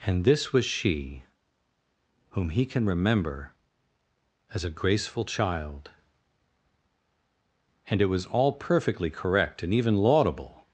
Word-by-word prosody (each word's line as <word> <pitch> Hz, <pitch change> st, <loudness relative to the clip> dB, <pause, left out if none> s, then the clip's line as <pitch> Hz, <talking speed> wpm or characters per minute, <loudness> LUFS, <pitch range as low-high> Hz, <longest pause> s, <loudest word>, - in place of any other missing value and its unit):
And 90 Hz, -2 st, -1 dB
this 150 Hz, -, +4 dB
was 130 Hz, -4 st, +3 dB
she 70 Hz, -, -2 dB, 1.1 s
whom 95 Hz, -4 st, -4 dB
he 125 Hz, +12 st, 0 dB
can 130 Hz, -3 st, -2 dB
remember 90 Hz, -7 st, -1 dB, 1.0 s
as -, -, -5 dB
a 90 Hz, -, -3 dB
graceful 100 Hz, +7 st, -1 dB
child! 75 Hz, -11 st, -4 dB, 2.0 s
And 105 Hz, -, 0 dB
it 100 Hz, -, +5 dB
was 95 Hz, -1 st, -1 dB
all 130 Hz, +4 st, +2 dB
perfectly 145 Hz, -, -1 dB
correct 90 Hz, -1 st, -1 dB
and 90 Hz, +5 st, -2 dB
even 115 Hz, -3 st, +3 dB
laudable! 125 Hz, +9 st, +2 dB
95 Hz, 115 wpm, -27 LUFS, 85-115 Hz, 2.0 s, it